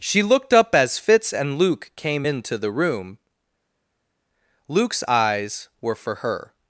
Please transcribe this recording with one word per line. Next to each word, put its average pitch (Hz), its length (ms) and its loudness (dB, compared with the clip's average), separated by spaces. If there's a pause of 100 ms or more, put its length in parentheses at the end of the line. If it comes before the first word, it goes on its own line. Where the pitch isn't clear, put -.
She 202 200 0
looked 254 280 2
up 226 220 6
as 131 240 2
Fitz 220 340 2
and 139 280 -4
Luke 180 360 0
came 147 320 -4
into 131 320 -4
the 104 140 -4
room. 110 480 -4 (1500)
Luke's 208 400 0
eyes 107 580 0 (140)
were 113 160 -4
for - 260 -8
her. 110 300 -6 (160)